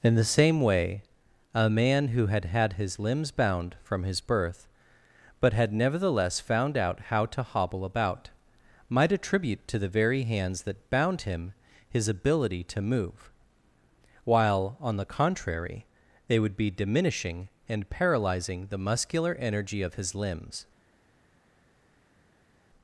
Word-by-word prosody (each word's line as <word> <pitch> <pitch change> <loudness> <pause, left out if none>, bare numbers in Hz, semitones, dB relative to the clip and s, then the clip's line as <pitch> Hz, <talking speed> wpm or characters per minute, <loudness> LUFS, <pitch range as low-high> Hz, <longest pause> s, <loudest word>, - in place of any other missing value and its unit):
In 115 -1 +6
the 115 0 +5
same 155 +6 +6
way, 100 -2 +2 0.5
a 110 -1 +4
man 130 +6 +4
who 120 -2 +2
had 100 -1 0
had 110 +3 +1
his 95 -1 -4
limbs 130 +8 -1
bound 90 -8 0
from 100 -2 -3
his 95 -1 -1
birth, 100 -5 -2 0.7
but 125 -1 +5
had 110 -1 +2
nevertheless 130 - +2
found 130 +6 0
out 90 -5 0
how 110 -1 +2
to 130 +2 -5
hobble 95 -4 -3
about, 95 - -2 0.6
might 140 +8 +4
attribute 195 - -1
to - - -2
the 100 -2 -3
very 110 +7 +2
hands 95 -6 -2
that 100 -1 -9
bound 155 +7 +2
him 90 -1 -6 0.3
his 115 -4 0
ability 110 - +1
to 105 +3 -6
move, 105 -4 -3 0.9
while, 110 -1 +3
on 115 -5 -3
the 100 - -4
contrary, 120 - -2 0.4
they 115 - +4
would 105 -3 -1
be 105 -2 0
diminishing 100 - -1 0.2
and 105 -4 -4
paralyzing 95 - 0
the 100 - -7
muscular 145 - 0
energy 105 - -3
of 90 -3 -5
his 95 -3 -4
limbs. 100 -5 -6
110 Hz, 140 wpm, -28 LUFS, 95-125 Hz, 0.9 s, In